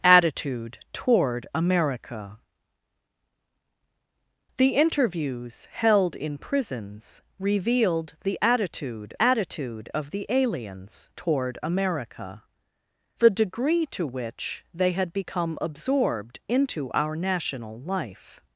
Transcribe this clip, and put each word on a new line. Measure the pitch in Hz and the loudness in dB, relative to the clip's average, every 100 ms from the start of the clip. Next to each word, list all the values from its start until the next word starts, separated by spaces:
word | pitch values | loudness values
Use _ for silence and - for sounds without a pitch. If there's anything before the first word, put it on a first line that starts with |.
Attitude | 185 180 170 - 147 123 117 - - | 10 8 8 -2 -4 -4 -6 -12 -14
toward | - - 226 135 120 - | -4 2 4 4 -2 -2
America | 170 175 180 151 127 - 113 101 107 _ _ _ _ _ _ _ _ _ _ _ _ _ _ _ _ _ _ _ _ _ - | 0 2 2 2 -2 -8 -10 -10 -14 _ _ _ _ _ _ _ _ _ _ _ _ _ _ _ _ _ _ _ _ _ 2
The | 262 | 4
interviews | 233 320 294 233 170 143 123 120 - - | 4 2 2 0 0 -2 -4 -8 -12 -14
held | - 226 208 180 | 0 4 6 4
in | - 151 147 | -2 -6 -6
prisons | - 277 240 123 101 104 - - _ _ | -2 -2 0 -6 -6 -12 -14 -18 _ _
revealed | 196 202 185 247 208 165 160 - | 0 0 2 2 2 0 -4 -6
the | 190 208 | -4 0
attitude | 220 247 196 - 135 113 104 - | 2 2 0 -4 -6 -6 -10 0
attitude | 240 247 185 - 127 113 - | 2 2 -2 -4 -6 -6 -4
of | 151 143 | -6 -4
the | 202 - | -8 -2
aliens | 262 254 156 107 95 95 - - - | 0 0 -2 -6 -10 -12 -14 -16 -6
toward | - 143 127 - | -2 0 0 -4
America, | 165 180 190 160 120 - 95 104 _ _ _ _ _ _ _ _ | -2 0 0 -2 -6 -10 -10 -12 _ _ _ _ _ _ _ _
the | 233 | 6
degree | 202 202 - 277 339 320 | 6 0 0 0 0 -2
to | - | -4
which | 156 127 117 - - - _ | -4 -2 -6 -6 -10 -10 _
they | 170 185 | 0 0
had | 180 185 | 2 -2
become | 196 185 185 165 160 | -2 -4 -2 -2 -2
absorbed | 165 147 - 277 196 110 110 - - | -6 -4 0 2 2 0 -6 -16 -2
into | 254 277 160 131 | 0 2 -2 -2
our | - 151 | 0 -2
national | 156 190 185 - 127 110 113 | -2 -2 -2 -2 -6 -8 -10
life. | 147 190 120 90 - - _ | -4 -4 -4 -10 -20 -20 _